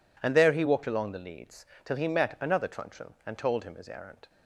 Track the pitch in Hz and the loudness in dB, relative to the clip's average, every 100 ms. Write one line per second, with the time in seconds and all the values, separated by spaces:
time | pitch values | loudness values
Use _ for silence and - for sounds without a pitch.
0 | _ - 127 139 160 147 156 139 - 110 | _ -4 4 6 6 6 2 2 2 -2
1 | 107 95 90 78 60 - - - - 135 | -2 -6 -10 -14 -16 -20 -20 -20 -6 -2
2 | 160 165 156 - 143 185 101 - - - | 0 2 0 0 0 0 0 -6 -12 -14
3 | - - - 110 131 120 98 85 90 - | -16 -12 -10 -2 -2 -2 -4 -14 -12 -12
4 | 95 - - _ | -14 -18 -20 _